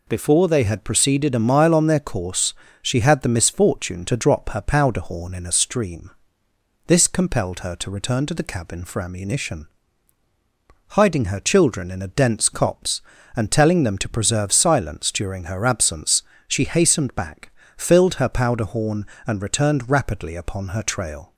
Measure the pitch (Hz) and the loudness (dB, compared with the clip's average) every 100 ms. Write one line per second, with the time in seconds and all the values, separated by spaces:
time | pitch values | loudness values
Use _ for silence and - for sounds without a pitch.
0 | _ 113 - 151 185 156 107 107 - 113 | _ -4 2 4 4 2 2 -2 -2 0
1 | 139 139 147 123 113 139 165 160 156 151 | 2 2 0 0 2 4 4 4 2 0
2 | - 98 90 - - - - _ - 123 | -2 -8 -4 -2 -4 -4 -20 _ 0 2
3 | 117 147 123 113 - - 196 - - 87 | 4 4 2 2 2 4 2 2 -6 -8
4 | 90 120 147 127 - 107 - 143 139 95 | -4 0 2 2 -2 -6 0 2 2 0
5 | - 87 87 87 87 - - 127 98 82 | -8 -8 -8 -10 -2 -2 0 -4 -6 -8
6 | - _ _ _ _ _ _ _ - 175 | -16 _ _ _ _ _ _ _ 2 4
7 | - - 180 - 92 90 92 87 - 98 | 4 0 0 0 -2 -6 -8 -8 -8 -6
8 | - 127 143 170 - 95 85 85 90 - | -2 -2 -2 -4 -6 -8 -10 -12 -8 -8
9 | 87 90 98 135 - 82 76 _ _ _ | -8 -8 -6 -6 -6 -10 -14 _ _ _
10 | _ _ _ _ _ _ _ _ _ - | _ _ _ _ _ _ _ _ _ 2
11 | 208 151 98 98 - 196 151 98 90 92 | 2 2 -2 -2 2 4 4 0 -8 -8
12 | 95 - 127 107 - - 123 - - - | -6 0 2 4 2 2 -2 -2 -8 -8
13 | - - - - 104 - 151 180 123 98 | -10 -20 -10 -4 0 4 4 4 0 -2
14 | - - 104 110 104 - 170 147 78 73 | -6 -2 0 0 2 2 4 2 0 -6
15 | - - 98 95 87 95 120 - - 80 | -6 -4 -6 -6 -8 -2 -2 0 -2 -2
16 | 80 - _ _ _ - 131 160 165 - | -2 -2 _ _ _ -2 0 2 2 2
17 | 139 - 82 - - - - - - 175 | -2 -6 -10 -12 -20 -20 -20 -12 4 6
18 | 180 - 123 - 123 117 113 117 110 104 | 6 2 -2 0 0 -2 -4 -4 -4 -4
19 | 101 - - 104 101 - 147 147 120 139 | -8 -10 -6 -6 -4 0 0 0 0 -2
20 | - 101 80 82 - 98 95 104 - - | -2 -8 -8 -10 -8 -8 -6 -6 -6 -6
21 | 85 73 - | -8 -10 -16